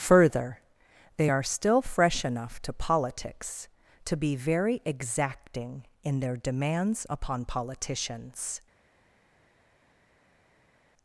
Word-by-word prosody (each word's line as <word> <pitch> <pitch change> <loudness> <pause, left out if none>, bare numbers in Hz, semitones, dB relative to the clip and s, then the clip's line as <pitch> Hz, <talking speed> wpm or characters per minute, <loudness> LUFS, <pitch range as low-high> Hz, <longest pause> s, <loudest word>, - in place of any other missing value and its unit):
Further, 160 -9 +7 0.6
they 155 -2 +5
are 135 -1 +3
still 225 - +4
fresh 175 -10 +3
enough 120 -3 -5
to - - -6
politics 155 -6 -2 0.4
to - - 0
be 150 -2 0
very 170 - +1
exacting 135 -2 -3 0.2
in 140 -2 0
their 125 -2 -2
demands 150 - -1
upon 135 -4 -4
politicians. 125 -1 -4
135 Hz, 90 wpm, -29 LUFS, 125-160 Hz, 0.6 s, Further